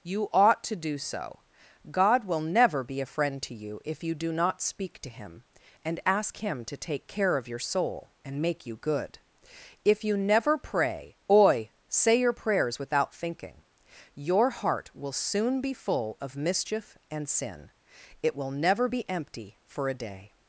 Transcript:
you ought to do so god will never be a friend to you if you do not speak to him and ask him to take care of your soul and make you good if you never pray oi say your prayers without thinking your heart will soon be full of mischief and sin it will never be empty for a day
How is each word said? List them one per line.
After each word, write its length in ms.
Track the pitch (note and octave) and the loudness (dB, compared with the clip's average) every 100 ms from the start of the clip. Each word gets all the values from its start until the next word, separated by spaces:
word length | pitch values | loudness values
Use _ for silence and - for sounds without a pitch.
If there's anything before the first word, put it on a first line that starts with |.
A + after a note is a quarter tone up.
you 260 | E3+ G3 G#3 | -6 -4 2
ought 300 | F#3 G3+ - | 6 6 4
to 100 | - | -2
do 220 | G3 D#3 C#3+ | -6 -4 -6
so 440 | - G2+ A1+ - _ _ - _ D3+ | -6 -6 -8 -12 _ _ -20 _ -6
god 320 | E3 G3 B3 | 2 4 4
will 180 | G#3 D#3+ | 2 -2
never 420 | D#3 G3+ A#3+ D3+ | 2 4 4 4
be 180 | B2 C3+ | -2 -4
a 40 | |
friend 360 | C3 - C#3+ C3+ | -4 0 0 -2
to 100 | - | -8
you 260 | A2+ G#2 G#2+ | -8 -8 -8
if 180 | - D#3 | -8 -6
you 120 | E3 | -4
do 160 | D#3 E3 | -4 -2
not 300 | D#3+ F3 - | 0 0 0
speak 380 | - - F#3+ - | -6 -6 -10 -8
to 80 | B2+ | -14
him 340 | A2+ G2+ E2+ _ _ - _ | -12 -14 -14 _ _ -20 _
and 140 | D#3+ E3 | -6 -2
ask 320 | - G3 G#3+ - | 0 0 -2 -6
him 280 | G#3 C3+ | -6 -4
to 120 | A2+ C#3 | -6 -10
take 300 | - C#3+ - | -6 -6 -6
care 300 | - G3 C#3+ | 0 2 2
of 100 | B2 | -2
your 120 | A#2+ | -8
soul 500 | - F#3+ D3 E2 - _ | -4 -2 -2 -4 -12 _
and 160 | C#3 C#3 | -8 -2
make 240 | E3+ E3+ | -2 -2
you 100 | A#2+ | -8
good 440 | A2+ D#3 C#3+ F2 - _ _ - - - - | -6 -2 -2 -4 -12 _ _ -20 -20 -20 0
if 180 | G#3 G#3 | 2 2
you 140 | G#3+ G3+ | 0 0
never 400 | G3 G#3+ D4 D#4 | 4 4 4 0
pray 600 | - F#3 C3+ F2 C#2+ _ - | 0 0 0 -2 -12 _ 6
oi 400 | G#3 G3 B2+ A2 _ _ | 8 8 6 -2 _ _
say 300 | - A3+ A#3+ | 0 4 4
your 160 | B3 | 4
prayers 460 | A#3+ A3 G3 B2+ - | 0 0 2 2 -2
without 340 | C#3 C#3+ - | 0 2 0
thinking 500 | - E3+ E3 E2+ - _ _ _ - - | -2 -8 -8 -14 -16 _ _ _ -20 -20
your 340 | - C#3+ F#3+ B3+ | -10 0 2 2
heart 400 | - G3+ A#2+ - | 2 0 0 -4
will 160 | C#3 C#3 | -10 -6
soon 480 | - - G3 A3+ C4 | -4 -2 0 0 0
be 140 | C4+ | -4
full 440 | C4 - D3+ A2 - | -4 -2 0 -2 -6
of 160 | C#3 C#3 | -10 -4
mischief 600 | D#3 F#3+ - G#3+ - - _ | -2 -2 -2 -6 -6 -20 _
and 160 | D3+ D3 | -8 -4
sin 420 | - B2 D#2+ D2 _ _ - - - | -4 -4 -10 -16 _ _ -20 -20 -4
it 100 | D#3 | -4
will 180 | - C3+ | -2 -6
never 360 | C#3 E3 G3+ B3 | 0 2 2 0
be 220 | B3 - | -2 -4
empty 480 | F3+ C#3 - G2+ _ | -6 -6 -10 -14 _
for 240 | _ - C3+ | _ -4 -2
a 60 | |
day 380 | B2+ A2 F#2+ G2+ _ | -2 -8 -10 -16 _